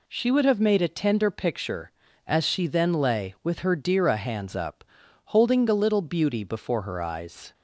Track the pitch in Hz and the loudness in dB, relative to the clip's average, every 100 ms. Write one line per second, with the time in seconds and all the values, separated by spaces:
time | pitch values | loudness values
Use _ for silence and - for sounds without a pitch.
0 | _ - 240 277 269 214 214 196 170 - | _ -4 0 4 4 4 4 4 2 0
1 | 208 202 208 - 180 - - 90 80 _ | 0 2 2 0 -4 -4 -6 -8 -8 _
2 | _ _ - 160 151 - 165 165 175 165 | _ _ -2 0 0 -2 -2 0 0 2
3 | 135 113 95 - 170 170 185 170 175 190 | 0 0 -4 -6 -6 -2 -2 -2 0 2
4 | 175 107 101 110 95 95 82 - - _ | 2 0 -2 -6 -4 -4 -6 -8 -20 _
5 | - _ _ 214 226 254 233 208 214 208 | -20 _ _ 2 4 2 2 2 2 0
6 | 160 170 151 120 98 110 - 120 101 90 | -2 0 0 -2 -6 -8 -4 -4 -2 -4
7 | 85 82 85 - - _ | -4 -6 -10 -16 -20 _